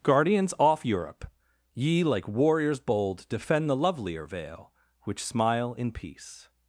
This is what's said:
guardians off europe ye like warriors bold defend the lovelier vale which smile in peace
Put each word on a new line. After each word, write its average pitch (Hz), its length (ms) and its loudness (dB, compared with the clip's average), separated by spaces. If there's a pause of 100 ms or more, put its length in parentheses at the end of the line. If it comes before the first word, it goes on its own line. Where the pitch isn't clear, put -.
guardians 180 540 4
off 151 300 2
europe 87 440 -2 (440)
ye 165 300 2
like 113 260 0
warriors 147 500 2
bold 101 500 -2
defend 151 380 0
the 139 80 2
lovelier 113 520 -2
vale 82 440 -12 (340)
which - 200 -6
smile 117 520 -2
in 120 160 -4
peace - 560 -16 (200)